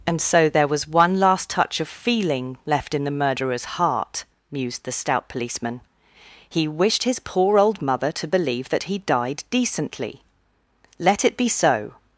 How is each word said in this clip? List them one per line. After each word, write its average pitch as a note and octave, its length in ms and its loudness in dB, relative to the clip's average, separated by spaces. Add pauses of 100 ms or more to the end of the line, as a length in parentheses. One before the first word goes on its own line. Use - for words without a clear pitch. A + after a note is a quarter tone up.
"And E3 140 -2
so E3 280 4
there D3+ 180 2
was C#3+ 200 -4
one E3+ 320 2
last F#3+ 300 2
touch - 300 -2
of D#3+ 80 -4
feeling C#3+ 760 -2
left D3 280 -2
in C#3+ 100 -2
the C#3+ 80 -2
murderer's C3+ 540 -2
heart," - 600 -2 (260)
mused C3 340 -6
the B2+ 60 -6
stout - 380 -2
policeman. A#2+ 520 -6 (680)
"He D#3+ 180 0
wished E3 360 0
his B3 160 0
poor F#3+ 400 2
old G3+ 220 4
mother C3+ 320 0
to - 140 -6
believe C#3+ 420 0
that - 140 0
he G3 160 -4
died C3 520 0
decently. E3 720 -4 (760)
Let F#3+ 280 2
it A#3+ 120 2
be B3 120 0
so! B2 460 0 (220)